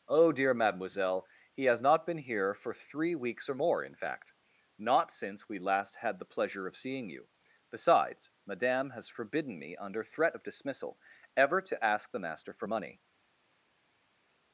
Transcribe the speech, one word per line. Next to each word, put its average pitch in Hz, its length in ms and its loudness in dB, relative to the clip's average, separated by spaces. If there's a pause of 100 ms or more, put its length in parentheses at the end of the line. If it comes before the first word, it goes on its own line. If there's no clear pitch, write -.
"Oh, 160 240 8
dear 135 220 4
mademoiselle, 92 720 0 (260)
he 135 120 -4
has 120 160 4
not 151 240 4
been 170 120 -2
here 110 360 0
for 110 200 -8
three 165 420 -4
weeks 120 320 -4
or 139 80 -4
more; 127 280 0
in 69 120 -12
fact, - 380 -8 (440)
not 117 340 2
since 101 360 -8
we 101 120 -6
last 98 380 0
had 104 220 -4
the 98 60 -8
pleasure 98 420 -4
of 90 80 -10
seeing 131 340 -6
you! 64 200 -16 (400)
Besides, 104 640 2 (140)
madame 127 440 0
has 117 180 -10
forbidden 123 500 -6
me, 76 200 -10
under 101 260 -6
threat 160 320 0
of - 100 -14
dismissal, - 560 -6 (380)
ever 143 240 4
to - 240 -4
ask 107 260 0
the 120 80 -6
master 85 340 -8
for - 140 -8
money. 98 360 -6 (1500)